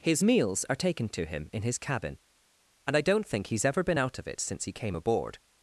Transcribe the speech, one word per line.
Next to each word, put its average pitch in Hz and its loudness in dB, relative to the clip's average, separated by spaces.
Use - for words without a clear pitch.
His 165 2
meals 175 4
are 135 0
taken 156 0
to 85 -4
him 78 -6
in 101 -4
his 123 0
cabin, 78 -4
and 139 2
I 151 4
don't 202 2
think 101 -2
he's 113 0
ever 139 2
been 170 2
out 131 0
of - -10
it - -8
since - -6
he 98 -6
came 95 -4
aboard." 80 0